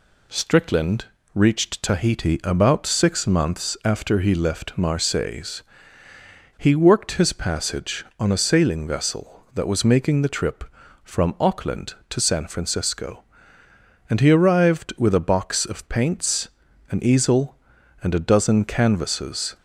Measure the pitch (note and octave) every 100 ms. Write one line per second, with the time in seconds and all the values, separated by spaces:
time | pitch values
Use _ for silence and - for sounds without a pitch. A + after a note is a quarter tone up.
0 | _ _ _ - - E3 - E2+ D#2+ A2
1 | - _ _ G2 G#2+ A2 - - - F2
2 | A#2 A2 E2 E2 F#2+ F2+ G#2+ D#3 - -
3 | E3+ - - F2+ D#2 F2+ - - A2 G#2+
4 | - G2+ G2 F2 E2 D#2 - - E2+ E2
5 | - E2+ G1+ - - - _ - - -
6 | - - - - _ _ D3 D3 E3+ G#3+
7 | - - F3 - F2+ D#2 - C#2 - -
8 | - - G#2 G2 - D#3+ D3 D#2+ D#2 D2
9 | - G#1 - - _ - - G2+ A2+ B2+
10 | D3 D3 C#3+ - D#2 - - - - _
11 | - - F2 - F3+ - - A#1 - -
12 | _ - - E2+ D#2 - E2+ - - -
13 | - - _ _ _ _ _ _ _ _
14 | _ A2 C#3+ D#3+ F#3 F3+ F3 D#3+ - -
15 | A#2 F#2 E2 F#2 - - - - - A#2
16 | C3+ - - - - _ _ _ _ G2
17 | A#2+ C3 B2+ B2+ C#3 _ _ _ _ _
18 | F#2 F2 E2 G#2 A2 G#2+ G#2 - A#2 G2
19 | D2 - C#2 - - -